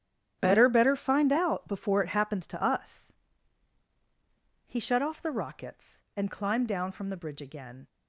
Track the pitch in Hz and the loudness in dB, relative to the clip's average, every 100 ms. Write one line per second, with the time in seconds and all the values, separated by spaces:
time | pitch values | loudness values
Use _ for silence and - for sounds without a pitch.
0 | _ _ _ _ 185 208 247 233 247 277 | _ _ _ _ 4 6 6 6 4 2
1 | - 277 285 285 359 - - 196 - 196 | 0 2 4 4 2 -2 -4 -6 0 0
2 | 180 208 208 196 - 180 208 269 - - | 2 0 0 -4 -6 -2 0 -2 -6 -18
3 | - - _ _ _ _ _ _ _ _ | -20 -20 _ _ _ _ _ _ _ _
4 | _ _ _ _ _ _ _ 247 - 247 | _ _ _ _ _ _ _ -6 -2 0
5 | 294 311 320 254 135 - 127 - - - | -2 -4 -6 -4 -6 -8 -14 -14 -20 -20
6 | _ - 202 - 196 233 233 190 185 - | _ -6 -4 -2 -2 0 0 -2 -4 -6
7 | 196 185 160 143 135 147 127 127 139 _ | -8 -6 -8 -10 -12 -12 -14 -16 -20 _